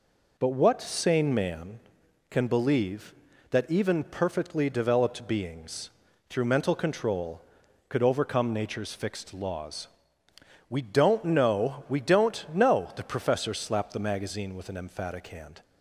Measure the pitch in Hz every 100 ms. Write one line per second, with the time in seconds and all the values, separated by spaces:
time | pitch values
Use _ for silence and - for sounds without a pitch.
0 | _ _ _ _ 127 131 185 254 - -
1 | 180 160 151 120 92 80 87 117 _ _
2 | _ _ _ 131 123 120 123 143 95 104
3 | - - _ _ _ 127 123 175 190 165
4 | 139 - 175 - - 156 143 120 117 120
5 | 120 - 110 110 90 82 82 - - _
6 | _ _ _ - 120 135 - 165 165 -
7 | 117 92 85 80 - _ _ _ _ 120
8 | 123 131 139 131 120 110 107 - 101 -
9 | 107 - - 95 95 82 76 - - _
10 | _ _ _ - - - _ 127 113 117
11 | 160 220 170 156 120 101 123 139 - 139
12 | 117 190 220 214 - 165 254 127 85 -
13 | - 123 - 120 113 104 - 107 - 110
14 | 107 98 98 98 95 92 92 95 90 -
15 | 92 87 - 90 73 80 _ _